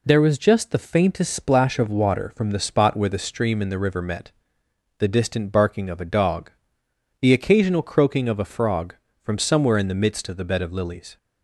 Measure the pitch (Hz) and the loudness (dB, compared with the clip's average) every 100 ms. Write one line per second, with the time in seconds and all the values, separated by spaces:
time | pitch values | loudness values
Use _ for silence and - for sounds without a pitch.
0 | - 151 156 139 - 220 - - - 165 | 4 4 4 2 2 2 0 -6 -2 2
1 | 190 - 175 - - 131 127 - 110 104 | 2 0 -6 -4 2 2 2 0 -2 0
2 | 101 101 101 - 107 101 - - 107 107 | 0 0 -6 -6 -4 -4 -2 2 2 2
3 | 101 95 - - 117 110 98 95 98 92 | -2 -4 -8 -4 -2 -2 -2 -2 -4 -4
4 | 87 85 - _ _ _ _ _ _ _ | -6 -8 -10 _ _ _ _ _ _ _
5 | 104 117 117 117 101 104 104 - 95 92 | 0 0 0 -6 -2 2 2 0 -8 -8
6 | 87 107 95 82 - _ _ _ _ _ | -4 0 0 -2 -10 _ _ _ _ _
7 | _ _ 127 127 - 214 185 175 - - | _ _ 2 4 4 4 4 -2 0 2
8 | 139 143 123 104 98 - 113 87 87 - | 2 0 -2 -4 -4 -2 -2 -2 -6 -14
9 | _ _ - 107 - 156 135 107 95 92 | _ _ -6 -4 0 2 2 0 0 0
10 | 107 - - 90 90 92 87 92 87 87 | -2 -2 -12 -10 -4 -4 -2 -6 -8 -10
11 | - - _ _ | -18 -20 _ _